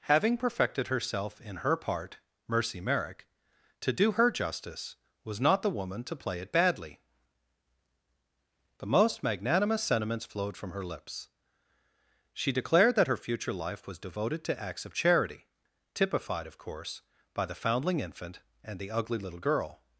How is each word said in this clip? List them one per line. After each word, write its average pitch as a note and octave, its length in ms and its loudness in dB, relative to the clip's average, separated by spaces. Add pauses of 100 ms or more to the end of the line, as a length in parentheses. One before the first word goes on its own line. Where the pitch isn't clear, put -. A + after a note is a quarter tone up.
Having G3+ 320 4
perfected D3 500 0
herself G#2+ 540 -2
in G#2 160 -8
her C#3 180 2
part, F2+ 420 -4 (300)
Mercy A#2 340 0
Merrick, G2+ 460 -4 (540)
to B2+ 120 0
do G3+ 200 4
her A#3 180 4
justice, - 640 -6 (280)
was G#2 160 -6
not E3 220 4
the A3 80 0
woman G2+ 360 -4
to - 100 -4
play F#2 240 -4
it E2+ 120 -8
badly. C#3+ 480 2 (1800)
The G#2 80 -8
most F3 340 4
magnanimous C#3 600 0
sentiments A2+ 420 0
flowed G2+ 320 -4
from F#2+ 140 -8
her F#2+ 120 -4
lips. - 460 -10 (1040)
She - 180 -2
declared E3+ 460 4
that F#3 120 4
her B2 80 2
future A#2 360 -4
life F2+ 340 -4
was F#2 120 -8
devoted A2 460 -4
to B2 180 -4
acts F#2+ 240 -8
of F#2+ 80 -12
charity, D#3+ 500 2 (480)
typified, G2+ 540 -2
of D#2+ 100 -14
course, - 460 -10 (320)
by G2 100 0
the F2 100 -6
foundling C3+ 460 0
infant F2+ 400 -8 (240)
and G#2 140 -8
the G2 120 -8
ugly A2+ 280 -2
little F2 220 -6
girl. C3 400 -2 (180)